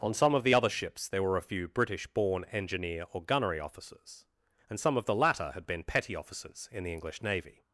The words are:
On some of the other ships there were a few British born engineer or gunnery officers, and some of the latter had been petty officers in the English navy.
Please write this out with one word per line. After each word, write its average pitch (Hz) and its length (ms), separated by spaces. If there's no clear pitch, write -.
On 110 140
some 147 180
of 131 100
the 127 120
other 117 160
ships - 400
there 95 120
were 95 140
a 87 60
few 90 260
British 107 400
born 92 380
engineer 90 640
or 90 100
gunnery 98 380
officers, - 640
and 110 100
some 147 160
of 117 80
the 107 100
latter 110 380
had - 140
been 82 180
petty - 320
officers - 560
in 98 120
the 87 80
English 80 300
navy. 98 420